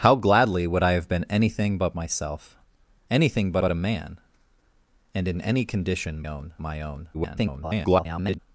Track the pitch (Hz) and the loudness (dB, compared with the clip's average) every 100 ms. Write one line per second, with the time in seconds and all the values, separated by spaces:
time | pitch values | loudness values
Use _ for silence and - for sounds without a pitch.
0 | 117 131 98 104 127 90 87 90 90 90 | 6 6 6 6 6 2 0 2 2 2
1 | 85 87 - 104 110 - 104 95 90 85 | 0 -4 0 2 2 0 -2 0 -2 -2
2 | 82 - 76 73 - _ _ _ _ _ | -8 -6 -6 -8 -14 _ _ _ _ _
3 | _ 131 156 117 95 90 92 85 98 104 | _ 2 2 2 0 2 2 0 -2 -4
4 | 82 82 _ _ _ _ _ _ _ _ | -6 -16 _ _ _ _ _ _ _ _
5 | _ 98 90 87 98 131 113 104 90 92 | _ -4 -2 -2 0 0 0 -2 -2 -2
6 | 87 78 78 73 78 - 78 76 76 71 | -4 -8 -8 -10 -12 -10 -8 -6 -8 -10
7 | 78 80 85 - 110 69 80 113 80 92 | -10 -6 -6 -4 -4 -4 -6 -2 2 2
8 | 82 85 98 95 _ | 2 -4 -4 -6 _